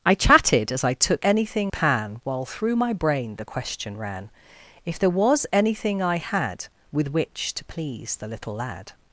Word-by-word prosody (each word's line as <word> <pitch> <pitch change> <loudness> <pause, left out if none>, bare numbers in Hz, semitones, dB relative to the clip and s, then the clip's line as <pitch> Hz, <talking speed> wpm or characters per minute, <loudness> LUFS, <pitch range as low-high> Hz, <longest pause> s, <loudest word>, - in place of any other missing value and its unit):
I 190 - +7
chatted 190 - +6
as 130 +1 -2
I 125 -1 +2
took 130 - +2
anything 210 -1 +1
pan 120 - 0
While 130 -1 -4
through 220 - -2
my 240 0 +1
brain 145 - -1
the 110 - -9
question 110 -4 -7
ran. 100 -2 -9 0.6
If 170 -1 -6
there 190 - +4
was 220 +11 +3
anything 210 -1 +1
I 175 -1 +1
had 170 - -3 0.3
With 145 -1 -1
which 160 +1 -2
to - - -7
please 145 -9 -7
the 105 - -9
little 110 -1 -9
lad. 120 +2 -8
150 Hz, 175 wpm, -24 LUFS, -, 0.6 s, I